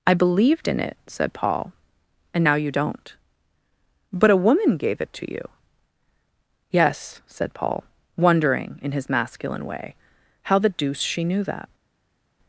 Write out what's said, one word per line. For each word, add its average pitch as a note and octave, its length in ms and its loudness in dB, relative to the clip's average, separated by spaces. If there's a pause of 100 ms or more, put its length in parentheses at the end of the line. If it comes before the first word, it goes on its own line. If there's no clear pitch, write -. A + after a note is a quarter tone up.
"I F#3 80 6
believed F3+ 540 2
in C#3+ 120 -2
it," - 180 -6 (100)
said - 260 -4
Paul. G2+ 400 -4 (600)
"And E3+ 100 0
now D3+ 140 4
you D3 160 -2
don't? - 480 -6 (960)
But G3+ 180 6
a G3 60 6
woman A#3+ 400 4
gave A#2 240 -2
it - 140 -6
to - 160 -10
you." - 180 -10 (1200)
"Yes," - 580 0
said - 260 -6
Paul, - 320 -6 (320)
wondering, E3 680 2
in C#3 100 -6
his C#3+ 160 -6
masculine C3 560 -4
way, - 300 -12 (480)
how G3 160 2
the G#3 100 2
deuce C#3+ 320 -4
she - 240 -4
knew E3+ 200 -2
that. - 240 -8 (800)